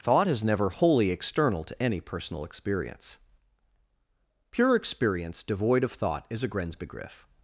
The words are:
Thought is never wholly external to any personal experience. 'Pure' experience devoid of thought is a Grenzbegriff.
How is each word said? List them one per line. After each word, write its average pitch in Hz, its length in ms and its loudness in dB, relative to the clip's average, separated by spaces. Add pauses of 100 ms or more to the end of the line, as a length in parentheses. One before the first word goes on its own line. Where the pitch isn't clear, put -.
Thought 156 260 4
is 131 160 0
never 104 280 2
wholly 123 400 4
external 92 560 0
to - 160 -8
any 113 180 0
personal 80 460 -8
experience. - 720 -6 (1300)
'Pure' 247 260 4
experience 90 680 -2
devoid 110 400 2
of 123 80 -4
thought 78 380 -4
is 113 120 -4
a 131 60 -2
Grenzbegriff. - 800 -8 (180)